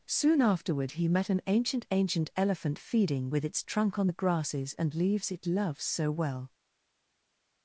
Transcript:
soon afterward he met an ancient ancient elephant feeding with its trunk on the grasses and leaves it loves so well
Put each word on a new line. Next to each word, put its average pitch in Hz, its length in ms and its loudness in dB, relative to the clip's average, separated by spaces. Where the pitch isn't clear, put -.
soon 302 340 4
afterward 170 500 2
he 170 160 0
met 180 220 2
an 185 180 2
ancient 233 440 0
ancient 190 440 0
elephant 190 440 0
feeding 143 500 0
with 143 160 -2
its - 180 -6
trunk 214 360 -2
on 196 100 2
the 185 100 2
grasses 156 600 -2
and 160 200 -2
leaves 190 380 0
it 175 160 -6
loves 175 360 -2
so 156 280 -2
well 139 400 -4